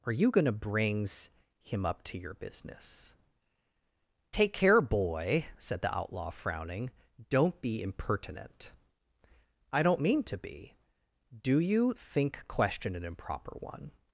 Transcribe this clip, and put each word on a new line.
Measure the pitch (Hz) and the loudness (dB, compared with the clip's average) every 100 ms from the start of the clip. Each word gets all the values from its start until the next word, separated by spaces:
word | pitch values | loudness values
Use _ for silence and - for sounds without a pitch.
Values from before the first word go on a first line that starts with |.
"Are | - | -2
you | 117 233 | 2 4
going | 220 | 6
to | 147 | 4
brings | 104 104 107 107 104 104 - - _ _ _ | 0 -2 2 2 0 -2 -4 -6 _ _ _
him | - 101 | -6 -2
up | 90 - | -2 -2
to | - 92 | -8 -8
your | 87 | -10
business?" | - - - - - - - - - _ _ _ _ _ _ _ _ _ _ _ | -10 -10 -10 -12 -12 -10 -10 -12 -20 _ _ _ _ _ _ _ _ _ _ _
"Take | - 208 | 2 2
care, | - 190 220 | 6 8 8
boy!" | 131 104 92 80 85 156 - - | 6 0 0 0 0 0 -2 -8
said | - 87 | -4 -2
the | 95 | -2
outlaw, | 95 90 95 82 | -2 -4 -6 -8
frowning. | - - 82 82 90 127 - _ - 110 | -6 -6 -6 -6 -6 -8 -10 _ -20 0
"Don't | 135 170 - | 4 4 2
be | 123 110 | -4 -2
impertinent." | 95 - - 101 - 90 - _ - - _ _ _ _ _ - _ _ _ | -4 -6 -2 -2 -4 -12 -14 _ -18 -18 _ _ _ _ _ -20 _ _ _
"I | 139 | 2
don't | 160 180 | 4 4
mean | 151 302 | 2 2
to | 226 101 | -2 -8
be. | 90 71 - _ _ _ _ _ _ 113 | -10 -14 -18 _ _ _ _ _ _ -4
Do | 127 139 | 2 4
you | 175 214 247 | 4 4 2
think | - - - 143 - - | 0 -2 0 0 -2 -6
question | - 104 - 104 90 | 0 0 0 -4 -4
an | |
improper | 85 85 - 76 - - | -6 -8 -6 -6 -8 -10
one?" | - - 147 _ _ | -12 -12 -16 _ _